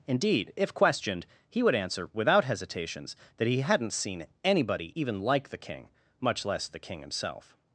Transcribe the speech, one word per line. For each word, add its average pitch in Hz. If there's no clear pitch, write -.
Indeed, 139
if -
questioned, 107
he 240
would 196
answer 92
without 143
hesitations 90
that 113
he 127
hadn't 135
seen 90
anybody 104
even 120
like 135
the 101
king, 67
much 120
less 95
the 80
king 82
himself." -